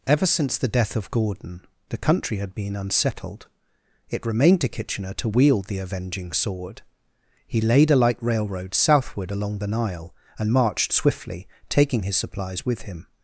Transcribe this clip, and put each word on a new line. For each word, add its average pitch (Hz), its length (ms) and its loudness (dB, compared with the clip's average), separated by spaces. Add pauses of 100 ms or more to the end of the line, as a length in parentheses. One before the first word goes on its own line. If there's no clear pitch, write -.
Ever 151 180 4
since 143 320 0
the 127 100 -2
death 110 280 0
of 107 160 -4
Gordon, 95 500 -2 (280)
the 110 80 -6
country 165 400 2
had 98 180 -6
been 101 200 -4
unsettled. 98 720 -4 (600)
It - 160 -6
remained 135 360 6
to 117 60 0
Kitchener 98 480 -6
to - 140 -2
wield 117 380 4
the 98 140 -6
avenging 90 520 -6
sword. 95 500 -6 (640)
He 113 140 -2
laid 131 320 6
a 143 40 6
light 123 260 4
railroad 104 520 -2
southward 131 560 0
along 104 280 -2
the 101 100 -4
Nile, 101 460 -4 (240)
and 110 160 0
marched 120 400 2
swiftly, - 540 -2 (200)
taking 131 360 2
his 98 120 -2
supplies 95 500 -6
with 123 180 -2
him. 90 240 -10 (160)